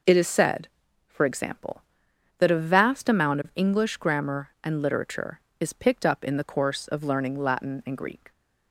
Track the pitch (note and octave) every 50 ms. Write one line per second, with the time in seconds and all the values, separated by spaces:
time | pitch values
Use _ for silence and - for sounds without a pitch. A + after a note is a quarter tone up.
0 | _ - F3+ F3+ F3 - - - F3 - - - - - _ _ _ _ _ _
1 | _ _ _ - D3+ C3 - - - - - _ - - - - _ _ _ _
2 | _ _ _ _ _ _ _ _ F3+ E3+ E3+ D#3+ D#3+ D#3+ F#3 F#3+ G#3+ A#3+ C4+ -
3 | - - A3+ F#3+ D#3 D3 C#3+ C#3+ C#3+ - _ - F#3+ F#3+ G3 G#3+ A3 A3 - -
4 | - E3+ D3+ D3 C#3+ C#3+ C#3 C#3+ C#3 _ _ _ - D#3+ D#3+ D3+ C#3+ C#3+ - -
5 | - - - - - - - _ _ _ _ _ E3 - - _ - B3+ C4 _
6 | - E3 C#3 _ - C3+ C#3+ C#3 D3 - - D3 C#3 C#3 C#3 - - - D3+ D3
7 | D3+ C#3+ C3+ C3+ C3+ B2+ C3+ C#3 C#3+ C3+ C3 - - C#3 C3+ C3+ - C#3+ C#3 -
8 | - B1+ - - _ - _ _ _ _ _ _ _ _